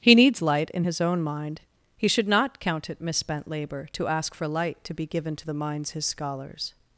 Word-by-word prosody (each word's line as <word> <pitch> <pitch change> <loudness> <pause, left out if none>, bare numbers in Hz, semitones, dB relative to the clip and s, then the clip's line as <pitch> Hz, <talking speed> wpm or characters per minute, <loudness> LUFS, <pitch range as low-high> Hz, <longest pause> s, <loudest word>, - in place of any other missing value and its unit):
He 240 -1 +12
needs 245 -1 +8
light 150 -1 +2
in 175 -2 -1
his 175 -1 -1
own 170 +1 +2
mind; 150 0 -5 0.4
he 215 - +1
should 210 0 +4
not 235 +7 +3
count 165 -5 -2
it - - -9
misspent 160 -2 -2
labor 145 -2 -7
to - - -3
ask 160 0 -1
for 160 - -5
light 160 0 -3
to 170 - -8
be 160 -1 -5
given 160 0 -4
to - - -13
the 155 - -5
minds 150 0 -4
his 155 -3 -3
scholars. 140 -2 -5
160 Hz, 225 wpm, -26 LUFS, 150-175 Hz, 0.4 s, He